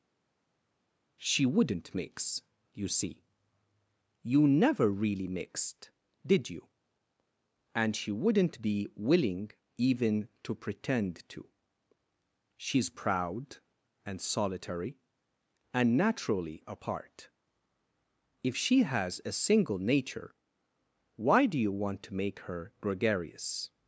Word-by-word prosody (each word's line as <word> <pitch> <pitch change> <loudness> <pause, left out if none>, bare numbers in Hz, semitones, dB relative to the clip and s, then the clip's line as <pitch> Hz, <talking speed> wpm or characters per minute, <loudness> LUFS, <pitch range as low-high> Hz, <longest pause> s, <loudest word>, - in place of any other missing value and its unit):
"She 140 - +4
wouldn't 155 - +1
mix, - - -4 0.3
you - - -5
see. - - -2 1.0
You 145 +5 +6
never 155 - +5
really 100 -1 -1
mixed, 90 -1 -6 0.3
did - - +3
you? - - -12 1.0
And 110 -1 +1
she 110 - -3
wouldn't 200 - +2
be 105 -1 -2
willing 105 - +2 0.3
even 120 -4 +2 0.2
to 115 - -4
pretend 105 -2 -4
to. - - -14 1.1
She's - - 0
proud, 100 +7 -3 0.5
and 95 -3 -8
solitary, 90 -4 -3 0.8
and 125 -1 +4
naturally 95 - 0
apart. - - -9 1.1
If 130 0 -1
she 260 - +5
has 90 - -1
a - - -6
single 205 - +3
nature, 130 +8 -1 0.8
why 225 - +6
do 155 - -1
you 105 -3 +1
want 100 0 -4
to 105 - -12
make 95 +1 -3
her 85 -2 -9
gregarious?" 100 -4 -2
105 Hz, 105 wpm, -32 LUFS, 95-135 Hz, 1.1 s, You